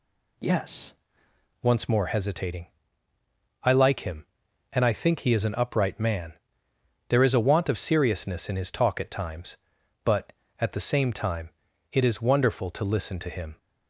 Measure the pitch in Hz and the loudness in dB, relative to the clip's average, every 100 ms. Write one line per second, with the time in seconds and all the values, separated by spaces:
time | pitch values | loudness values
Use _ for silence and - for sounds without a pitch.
0 | _ _ _ _ - 180 - - - _ | _ _ _ _ -2 -2 -2 -8 -8 _
1 | _ _ _ _ _ _ 120 120 - 110 | _ _ _ _ _ _ 0 2 2 0
2 | 92 110 98 92 92 87 85 _ _ _ | 0 -2 -2 -4 -6 -6 -12 _ _ _
3 | _ _ _ _ _ _ 131 131 135 139 | _ _ _ _ _ _ 2 4 4 2
4 | 101 78 - _ _ _ _ 131 123 110 | -6 -10 -14 _ _ _ _ 0 0 2
5 | 170 170 - 113 107 110 123 113 98 - | 0 0 2 2 0 -2 -2 0 -2 0
6 | 113 101 82 - _ _ _ _ _ _ | -2 -2 -6 -16 _ _ _ _ _ _
7 | _ 123 127 123 113 160 170 113 - 160 | _ 4 4 4 4 2 2 -2 2 2
8 | 131 104 - 87 - 95 90 - 117 - | 2 0 -2 -4 -4 -2 -4 0 0 0
9 | 90 - 85 80 - - _ _ _ _ | -8 -6 -6 -8 -10 -12 _ _ _ _
10 | - 104 - _ _ _ 113 107 - 143 | 0 0 -2 _ _ _ -6 -2 0 0
11 | 131 - 98 85 82 _ _ _ _ 135 | 0 -2 -4 -4 -10 _ _ _ _ 2
12 | 123 113 113 143 127 - 92 - 101 104 | 2 2 2 4 2 0 -6 -4 -2 0
13 | - 90 90 92 80 78 _ _ | -2 -4 -8 -8 -10 -14 _ _